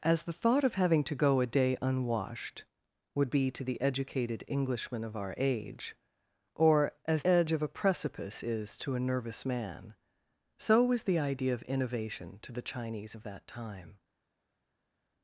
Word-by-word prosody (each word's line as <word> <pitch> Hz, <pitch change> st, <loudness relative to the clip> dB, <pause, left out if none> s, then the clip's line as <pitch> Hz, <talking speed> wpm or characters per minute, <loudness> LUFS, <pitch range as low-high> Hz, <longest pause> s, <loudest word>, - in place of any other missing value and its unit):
As 165 Hz, +1 st, +3 dB
the 170 Hz, -, -5 dB
thought 235 Hz, -, +3 dB
of 260 Hz, -, +3 dB
having 175 Hz, -5 st, +4 dB
to 150 Hz, -, -3 dB
go 135 Hz, -1 st, +4 dB
a -, -, +3 dB
day 130 Hz, +1 st, +2 dB
unwashed 125 Hz, -5 st, -2 dB, 0.5 s
would 140 Hz, -2 st, +2 dB
be 135 Hz, 0 st, +2 dB
to 135 Hz, -, -4 dB
the 125 Hz, -1 st, -3 dB
educated 130 Hz, -3 st, -1 dB
Englishman 130 Hz, -4 st, -2 dB
of 110 Hz, -1 st, -7 dB
our 100 Hz, -3 st, -5 dB
age, 130 Hz, -5 st, -2 dB, 0.6 s
or 155 Hz, -2 st, +5 dB
as 160 Hz, -1 st, +2 dB
edge 175 Hz, -3 st, +5 dB
of 155 Hz, -, +1 dB
a 150 Hz, -, 0 dB
precipice 155 Hz, -, -2 dB
is 110 Hz, -2 st, -4 dB
to 135 Hz, -, -3 dB
a 125 Hz, -, -1 dB
nervous 125 Hz, -2 st, -2 dB
man, 110 Hz, -5 st, -5 dB, 0.6 s
so 220 Hz, +3 st, +6 dB
was 245 Hz, -2 st, +2 dB
the 180 Hz, -4 st, +2 dB
idea 135 Hz, -3 st, 0 dB
of 120 Hz, -, -2 dB
innovation 115 Hz, -8 st, -4 dB
to 120 Hz, -, -10 dB
the 125 Hz, 0 st, -6 dB
Chinese 115 Hz, -3 st, -6 dB
of 110 Hz, -1 st, -13 dB
that 100 Hz, -2 st, -11 dB
time. 100 Hz, -7 st, -10 dB
130 Hz, 165 wpm, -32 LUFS, 115-150 Hz, 0.6 s, so